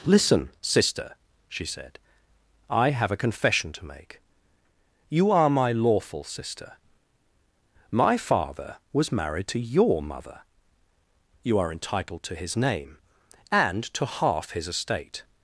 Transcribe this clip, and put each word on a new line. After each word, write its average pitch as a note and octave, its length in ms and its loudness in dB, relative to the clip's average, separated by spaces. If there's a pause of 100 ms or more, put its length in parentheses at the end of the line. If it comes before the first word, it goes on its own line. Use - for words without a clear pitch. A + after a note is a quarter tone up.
"Listen, B2 440 6 (120)
sister!" - 540 0 (320)
she - 180 -8
said. - 340 -14 (680)
"I A#2 200 4
have A#2 220 0
a G2+ 60 -2
confession A2 560 0
to - 120 -14
make. - 360 -18 (880)
You F3 200 2
are E3 200 6
my C3 220 2
lawful A2+ 520 2
sister. - 500 -12 (1160)
My E3 260 4
father E2 600 -2 (160)
was D3+ 180 0
married E2+ 380 -2
to A#2 100 -4
your B2 420 2
mother. C#2+ 400 -12 (1000)
You A2 160 2
are E2+ 120 0
entitled E2+ 520 -6
to - 120 -8
his E2+ 200 -8
name, A2 420 -2 (540)
and A#2 320 2 (100)
to - 120 -2
half F#2+ 460 -2
his E2 160 -6
estate." - 560 -6 (200)